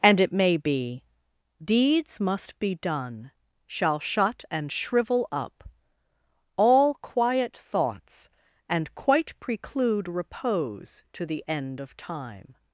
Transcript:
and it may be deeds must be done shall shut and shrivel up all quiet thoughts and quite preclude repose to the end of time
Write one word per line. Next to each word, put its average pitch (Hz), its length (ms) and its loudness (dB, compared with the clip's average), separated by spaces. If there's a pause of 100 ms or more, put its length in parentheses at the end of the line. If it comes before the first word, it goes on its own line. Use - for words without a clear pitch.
and 208 180 8
it 190 120 4
may 185 260 4
be 127 460 -2 (600)
deeds 262 560 2
must 190 400 -2
be 196 160 0
done 131 560 -6 (360)
shall 151 320 0
shut - 540 0
and 151 200 -4
shrivel 240 600 0
up - 380 -6 (880)
all 262 380 6
quiet 247 640 -2
thoughts - 720 -4 (400)
and 165 260 -2
quite 302 440 2
preclude 220 720 -2
repose 175 1040 -4
to 175 120 -6
the 156 220 -4
end 139 340 -6
of 139 160 -14
time 127 580 -12 (180)